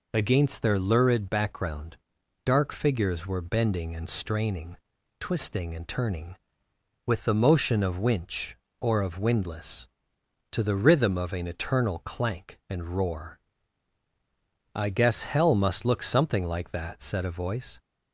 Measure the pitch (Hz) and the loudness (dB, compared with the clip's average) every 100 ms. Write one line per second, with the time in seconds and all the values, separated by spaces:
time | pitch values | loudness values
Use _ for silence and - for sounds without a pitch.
0 | _ 113 107 131 143 - 113 101 92 117 | _ -2 2 4 4 2 2 2 4 4
1 | 127 120 98 107 104 - 90 76 80 - | 4 2 0 -2 -2 -4 -6 -6 -10 -16
2 | _ _ _ _ - 135 143 - 147 127 | _ _ _ _ 0 2 0 0 0 2
3 | 101 85 90 92 85 110 113 90 82 82 | 0 -2 -4 -4 -2 0 2 0 -4 -6
4 | 82 - - 107 110 90 85 87 _ _ | -4 -4 -2 -2 -2 -4 -8 -16 _ _
5 | _ _ - 175 - - 82 82 82 - | _ _ -4 -2 0 -2 -4 -6 -6 -4
6 | 120 85 82 92 _ _ _ _ _ _ | -2 -4 -8 -16 _ _ _ _ _ _
7 | - 120 - 107 120 160 - 110 95 87 | -2 0 2 4 6 4 4 2 0 0
8 | 113 101 85 - - - _ _ 117 110 | 0 0 -2 -6 -6 -12 _ _ 0 0
9 | 95 85 110 117 90 80 - - - _ | 0 0 0 2 0 -6 -6 -6 -6 _
10 | _ _ _ _ _ - 107 101 117 165 | _ _ _ _ _ -2 0 4 6 6
11 | 110 90 87 92 87 - - 131 117 85 | 4 0 -2 -4 -6 -4 -2 0 0 -2
12 | - - 120 87 - - _ 92 85 90 | -10 -4 -4 -4 -14 -20 _ -8 -4 -2
13 | 92 78 82 - _ _ _ _ _ _ | -2 -4 -10 -18 _ _ _ _ _ _
14 | _ _ _ _ _ _ _ 107 104 98 | _ _ _ _ _ _ _ -4 -2 2
15 | 120 - - 143 170 107 98 - 120 120 | 2 2 0 2 4 4 2 2 0 2
16 | - 123 156 104 87 85 85 85 82 - | 2 2 2 0 -2 -4 -6 -8 -8 -4
17 | - 98 90 85 90 117 - - _ _ | -2 -2 -4 -4 -6 -4 -6 -8 _ _
18 | _ | _